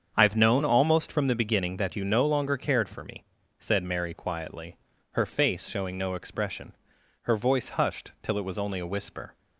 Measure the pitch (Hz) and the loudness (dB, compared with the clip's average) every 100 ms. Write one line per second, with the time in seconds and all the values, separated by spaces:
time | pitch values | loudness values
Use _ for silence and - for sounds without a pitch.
0 | _ - 107 110 110 127 143 120 156 160 | _ 4 4 6 6 6 4 4 4 2
1 | - - 135 117 107 104 90 95 95 98 | 2 0 0 0 0 0 0 -2 -2 -2
2 | 98 110 147 147 139 139 - 127 107 - | 0 2 2 0 0 -2 0 0 0 -6
3 | - - _ _ _ _ - 104 90 90 | -14 -16 _ _ _ _ -2 0 0 -2
4 | 87 85 - 82 80 85 82 - _ _ | -2 -4 -6 -4 -6 -10 -14 -16 _ _
5 | _ - 104 - 143 90 - 104 95 92 | _ -2 -2 0 0 0 -4 -4 -4 -2
6 | 95 90 - - 104 - - - _ _ | -4 -4 -6 -4 -4 -6 -12 -18 _ _
7 | _ _ - 107 123 135 - - 120 - | _ _ -2 0 2 0 -2 0 -2 -2
8 | - _ - 104 95 92 101 95 87 101 | -16 _ -4 -2 -2 -4 -2 -4 -4 -4
9 | - - - _ _ | -6 -10 -12 _ _